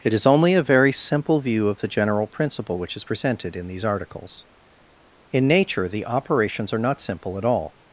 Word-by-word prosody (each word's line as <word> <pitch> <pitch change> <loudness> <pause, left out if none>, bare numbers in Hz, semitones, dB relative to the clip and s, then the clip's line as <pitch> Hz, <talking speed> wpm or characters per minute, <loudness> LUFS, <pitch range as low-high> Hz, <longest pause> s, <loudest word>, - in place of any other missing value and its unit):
It - - +1
is 110 - +1
only 155 +7 +6
a 180 -2 +4
very 135 -1 +5
simple 145 +3 +2
view 115 -6 -1
of 105 0 -3
the 110 - -3
general 105 +1 0
principle 130 - -4
which 90 - -6
is - - -8
presented - - -3
in 90 0 -9
these 95 +3 -10
articles. 100 -4 -6 0.8
In 130 +1 +2
nature 165 - +2
the 105 +1 -7
operations 115 -4 -1
are 115 - -1
not 130 +5 -1
simple 95 0 -4
at 100 - -8
all. 120 0 -1
115 Hz, 195 wpm, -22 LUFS, 100-140 Hz, 0.8 s, only